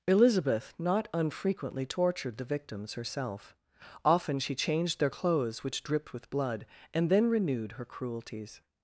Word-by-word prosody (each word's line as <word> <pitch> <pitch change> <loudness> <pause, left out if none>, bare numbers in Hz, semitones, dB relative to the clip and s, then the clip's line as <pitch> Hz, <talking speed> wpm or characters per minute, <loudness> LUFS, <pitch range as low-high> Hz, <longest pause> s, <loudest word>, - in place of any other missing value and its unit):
Elizabeth 185 - +5
not 185 +6 +1
unfrequently 155 -4 -1
tortured 180 -8 0
the 130 - -5
victims 120 -7 -5
herself; 120 -3 -6 0.5
often 155 -2 +4
she 135 0 -2
changed 160 +5 +1
their 145 -2 +3
clothes 135 -12 0
which 135 -1 -3
dripped 150 0 -2
with 120 -3 -11
blood, 130 -6 -2 0.3
and 165 +1 +2
then 210 +5 +6
renewed 140 - +1
her 125 +1 -9
cruelties. 115 -3 -8
140 Hz, 145 wpm, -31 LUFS, 120-175 Hz, 0.5 s, then